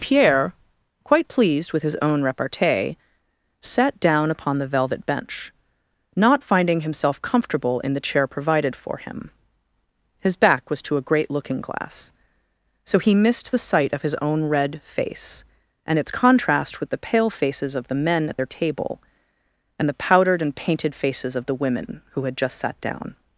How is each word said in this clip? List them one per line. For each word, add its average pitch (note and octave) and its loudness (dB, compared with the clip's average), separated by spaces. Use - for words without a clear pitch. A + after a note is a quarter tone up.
Pierre, F3 2
quite D#4+ 2
pleased E3 2
with D#3 0
his D3+ -2
own D3 2
repartee, C3 0
sat - 0
down D#3 4
upon C#3+ -2
the C#3 -4
velvet C3 -2
bench, - -6
not A#3+ 4
finding F3 2
himself D3+ -2
comfortable C3+ -2
in C#3 -2
the C#3 -2
chair C#3 0
provided D3 -2
for - -8
him. - -12
His F#3 0
back D#3+ 4
was D3 -4
to D3 -2
a C3+ -2
great D#3 0
looking C#3+ -4
glass, - -10
so - 2
he G#3 4
missed G#3+ 2
the B3 0
sight - 0
of D3 -4
his D3 -2
own D#3 0
red C#3+ 0
face, - -8
and D#3+ 0
its - -4
contrast G#3 2
with - -8
the C#3+ -2
pale A3+ 0
faces C#3 -4
of C3 -6
the C3+ -2
men D#3 0
at - -8
their C3 -2
table, - -4
and D#3 0
the C#3 -2
powdered F#3 4
and D3 -2
painted D#3 -2
faces C3 -4
of B2 -4
the C3+ -2
women B2 -4
who C3+ -4
had B2+ -6
just - -4
sat A#2+ -6
down. - -8